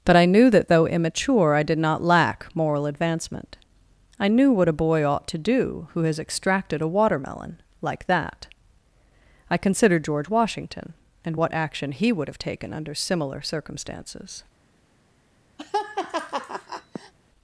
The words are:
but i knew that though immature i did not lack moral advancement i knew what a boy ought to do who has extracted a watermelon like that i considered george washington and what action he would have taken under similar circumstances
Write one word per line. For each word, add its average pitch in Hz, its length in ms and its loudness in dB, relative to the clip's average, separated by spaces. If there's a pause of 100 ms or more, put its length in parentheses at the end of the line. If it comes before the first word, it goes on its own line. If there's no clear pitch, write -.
but 175 120 6
i 175 100 8
knew 208 240 6
that 196 180 4
though 165 200 6
immature 170 640 0
i 151 100 2
did 156 140 0
not 156 260 0
lack 170 520 2
moral 147 320 0
advancement 165 680 -6 (640)
i 202 80 0
knew 254 240 4
what 180 180 4
a 160 40 0
boy 160 300 2
ought 143 260 0
to - 80 -8
do 170 560 -2
who 170 100 -2
has 160 160 -2
extracted 190 600 -2
a 160 60 -2
watermelon 170 720 -2 (240)
like - 260 -6
that - 400 -2 (1000)
i 175 80 0
considered 185 480 2
george 147 240 -4
washington 208 640 -4 (300)
and 165 120 -6
what 160 180 -2
action 151 400 -6
he 190 200 0
would 151 160 -4
have 139 100 -16
taken - 340 -10
under 151 220 -10
similar 147 480 -4
circumstances - 1000 -12 (3000)